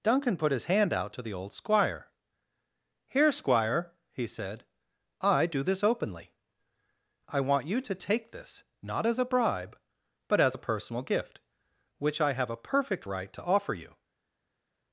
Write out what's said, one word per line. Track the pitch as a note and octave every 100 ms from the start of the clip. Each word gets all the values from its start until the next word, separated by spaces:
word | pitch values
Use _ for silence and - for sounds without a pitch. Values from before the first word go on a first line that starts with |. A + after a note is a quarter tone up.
Duncan | G#3+ C4+ C4+
put | F#3+ D#3
his | B2+
hand | - G3 G3
out | G2+ G2+
to | -
the | A2+
old | F#2+ F#2+
squire. | - - G#3+ C#3+ E2 - _ _ _ _ _ _ _ _ _
"Here, | _ C4 D4+
squire," | - - A#2+ A2 C#3 F3 _ _
he | -
said. | A2+ - G2 A2 - _ _ _ _ _
"I | G3 D3
do | E3 C#3
this | C#3+ F#3+
openly. | G#3 A#3 B2 F2 - _ _ _ _ _ _ _ _ _ _
I | C#3+
want | C3+ C#3 C#3
you | A#3
to | C4
take | F#3 - A3+ -
this, | F2 - - _ _
not | G#2 A2+
as | G#3+ A#3
a |
bribe, | B3+ B3+ A3 F#2+ F#2 - _ _ _ _ _
but | G3+
as | C3+
a | C3
personal | - G#2+ - A#2
gift, | C3+ G3 - - _ _ _ _ _ _
which | D3 D3+
I | D3
have | B2+ A#2+
a | A#2
perfect | - C#4 C4+ F#3+
right | G2+ F#2+ G2
to | -
offer | F3 G3 -
you. | F#2+ - - _ _ _ _ _ _ _ _ _